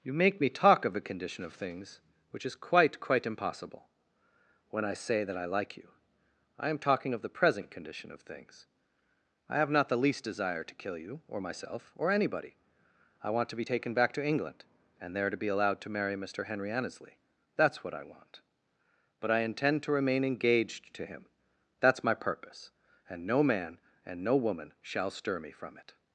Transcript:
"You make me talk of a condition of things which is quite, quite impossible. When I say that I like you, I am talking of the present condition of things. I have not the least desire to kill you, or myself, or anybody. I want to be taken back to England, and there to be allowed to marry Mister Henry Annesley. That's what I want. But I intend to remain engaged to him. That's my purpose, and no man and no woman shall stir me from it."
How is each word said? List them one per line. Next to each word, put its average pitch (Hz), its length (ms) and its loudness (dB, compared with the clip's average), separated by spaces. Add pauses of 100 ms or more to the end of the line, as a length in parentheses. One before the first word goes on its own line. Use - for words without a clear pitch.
"You 131 100 -6
make 190 280 2
me 135 80 4
talk - 340 6
of 95 120 0
a 101 60 0
condition 92 420 -8
of 85 100 -10
things 92 480 -10 (300)
which - 140 -10
is 127 100 -6
quite, - 440 4
quite 123 280 0
impossible. - 640 -6 (800)
When 107 140 -2
I 101 100 -2
say 107 300 0
that 92 140 -4
I 87 80 -4
like 98 320 -2
you, - 120 -20 (680)
I 143 120 -2
am 151 100 -2
talking 135 340 2
of 110 80 -4
the - 160 -10
present 120 320 4
condition 78 420 -14
of 73 100 -16
things. - 440 -16 (840)
I 127 100 0
have 147 120 4
not 143 200 4
the 123 120 2
least 139 220 2
desire 90 400 -4
to - 120 -14
kill 92 220 -8
you, 98 300 -10
or 110 140 -6
myself, 92 540 -8
or 160 140 0
anybody. 185 460 -2 (680)
I 104 80 -4
want 117 200 0
to 117 60 -10
be 113 100 -4
taken 120 300 -4
back 120 200 2
to 143 140 -4
England, 107 380 -2 (360)
and 90 160 -8
there 101 140 0
to 101 60 -4
be 104 120 -4
allowed 98 320 0
to - 80 -12
marry 101 260 -4
Mister 98 300 -8
Henry 101 260 -6
Annesley. - 480 -8 (380)
That's 151 260 2
what 85 120 -8
I 71 100 -10
want. - 360 -20 (800)
But 110 140 0
I 113 80 4
intend 139 440 0
to 147 80 -2
remain 135 300 2
engaged 120 720 2
to 85 120 -8
him. - 200 -12 (560)
That's - 240 6
my 117 80 4
purpose, - 580 -4 (380)
and 87 180 -10
no 123 160 2
man 95 380 0 (240)
and 90 180 -10
no 113 140 2
woman 92 460 -2
shall 98 280 -4
stir 95 300 -6
me 76 120 -14
from - 260 -14
it." - 180 -20 (200)